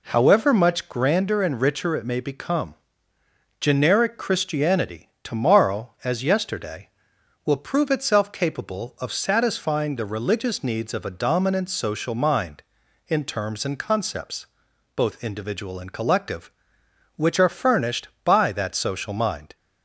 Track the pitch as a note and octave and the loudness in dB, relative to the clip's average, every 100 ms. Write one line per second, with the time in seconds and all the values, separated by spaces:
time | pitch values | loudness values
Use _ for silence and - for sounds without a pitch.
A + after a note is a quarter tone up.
0 | - B2 C3 G#3+ C#4+ A3 F3 F3 - B2 | 0 4 6 6 6 4 4 2 -6 0
1 | C3 F3 F#3+ G#3 F#3 A#2+ C3+ C#3+ F3 D3+ | 2 2 0 0 0 2 0 0 -4 -2
2 | A2+ B2 B2+ C#3 - E3+ E2+ - _ _ | -2 -4 -4 -10 -4 -4 -4 -12 _ _
3 | _ _ _ _ _ _ D3 C#3 D3+ G#3 | _ _ _ _ _ _ 0 4 4 4
4 | A#3 A#3 - F#3 - D3 D3+ F#3 F#2 E2+ | 2 -2 -2 -2 0 0 2 2 0 -6
5 | _ _ - A2+ C3 G3 G#2+ G2+ A#2+ _ | _ _ -8 0 6 6 6 0 -8 _
6 | B2+ A#2+ C3 G#3+ - F#2+ D#2+ E2 - _ | -4 -2 0 0 0 -8 -8 -12 -16 _
7 | _ _ _ _ - C#3 - C#4 C#4+ C4+ | _ _ _ _ 0 0 0 0 2 0
8 | - G#3 G3+ - E3 D#3 G#2 F#2 A#2+ _ | 2 2 2 -2 -2 -2 -8 -8 -8 _
9 | B2 - - G#3 A#3 - - D3+ D3+ B2+ | -8 -4 0 0 0 -2 -2 -2 -2 -4
10 | G#2 G#2+ B2+ A3 B3 - B2+ A2+ A2+ A2 | -4 -2 0 0 0 -2 -2 -2 -4 -6
11 | G2+ F#2 A#2+ E3+ F#3+ F#3+ F3+ - A2 G#2 | -6 -2 0 2 2 0 -4 -4 -4 -4
12 | - A2+ D3+ C3 E2+ D2+ _ _ _ _ | -4 0 2 0 -2 -10 _ _ _ _
13 | _ D#3 C#3 A#2 G#2+ G#2+ C3+ C#3+ - G#3+ | _ -4 -2 -6 -6 -4 -6 -6 -2 -2
14 | - F2 - - - _ _ _ _ - | -2 -8 -8 -14 -14 _ _ _ _ -2
15 | A#2 - A#2 G2+ G2+ G2+ G2 F#2 F#2 - | -2 0 -8 -6 -6 -6 -8 -8 -10 -4
16 | A#2 F#3+ G3 E2+ - _ _ _ _ _ | 0 0 0 -10 -10 _ _ _ _ _
17 | _ - D#3+ - F#3 - C4 A3 A#2+ A#2+ | _ -2 0 4 2 4 2 2 0 -4
18 | - _ - G3+ E3 G2+ F#2 - A2 F#2+ | -10 _ 2 4 4 -2 -4 -2 -4 -4
19 | - G#2 A#2 D#2 D2 - _ _ | -6 -2 -2 -2 -12 -20 _ _